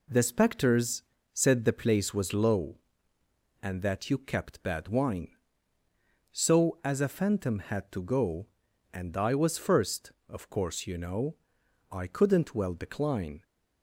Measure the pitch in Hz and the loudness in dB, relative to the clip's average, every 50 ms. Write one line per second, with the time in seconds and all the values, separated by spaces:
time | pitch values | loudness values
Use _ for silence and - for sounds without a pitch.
0 | _ - 117 123 117 - - - 220 233 - - - 127 120 120 120 120 - - | _ 2 2 2 2 2 2 2 2 2 2 2 2 4 4 4 2 0 -6 -8
1 | _ _ _ _ _ _ _ - - 147 131 120 110 117 110 - - 120 110 104 | _ _ _ _ _ _ _ 2 4 4 4 4 4 0 0 2 2 2 4 4
2 | 98 - - 101 98 - - 101 107 113 110 95 78 71 - _ _ _ _ _ | 2 0 -2 -2 -2 0 0 2 4 4 4 2 0 -4 -10 _ _ _ _ _
3 | _ _ _ _ _ _ _ _ _ _ _ _ - 98 95 92 92 101 95 - | _ _ _ _ _ _ _ _ _ _ _ _ -6 -6 -4 -2 0 -2 -2 -2
4 | - - 139 135 - - - 98 - - - - _ 98 85 80 - 95 107 127 | -2 -4 -4 -4 -2 -4 -4 -4 -4 -6 -18 -10 _ -6 -6 -4 -4 -2 0 0
5 | 143 135 101 90 78 - _ _ _ _ _ _ _ _ _ _ _ _ _ _ | 0 0 -2 -4 -6 -10 _ _ _ _ _ _ _ _ _ _ _ _ _ _
6 | _ _ _ _ _ _ _ - - - 165 170 170 165 - _ - 139 143 135 | _ _ _ _ _ _ _ -4 2 4 6 6 6 2 0 _ -4 -4 -2 0
7 | 143 135 - - 185 202 208 190 - 135 110 98 - - 110 98 - _ - 98 | -2 -4 -2 -2 0 0 0 0 0 -2 -4 -4 -4 -4 -6 -6 -6 _ -10 -10
8 | 90 90 127 139 120 90 80 85 98 _ _ _ _ _ _ _ _ _ - 92 | -4 -2 -2 0 0 -2 -4 -8 -10 _ _ _ _ _ _ _ _ _ -12 -10
9 | 90 87 80 95 101 113 135 139 160 165 - - - - 185 139 95 - - - | -10 -6 -4 -2 0 0 2 2 0 0 -2 -4 0 2 4 4 4 2 -4 -10
10 | _ - _ _ _ - - 98 - _ - 107 92 82 - - - 95 90 87 | _ -18 _ _ _ -16 -16 -16 -16 _ -4 -4 -2 -2 -4 -8 -8 -8 -6 -6
11 | 87 87 92 107 127 151 160 _ _ _ _ _ _ _ _ _ _ _ - 92 | -6 -6 -4 -4 -4 -6 -6 _ _ _ _ _ _ _ _ _ _ _ -8 -8
12 | 92 90 - - 202 196 196 175 151 - - 110 95 92 87 85 - - - - | -8 -8 2 2 4 4 4 2 2 0 -2 -2 -2 -2 -4 -6 -10 -12 -6 -4
13 | 147 151 139 107 87 76 73 80 _ _ _ _ _ _ _ _ | -2 -2 -2 -2 -4 -6 -8 -14 _ _ _ _ _ _ _ _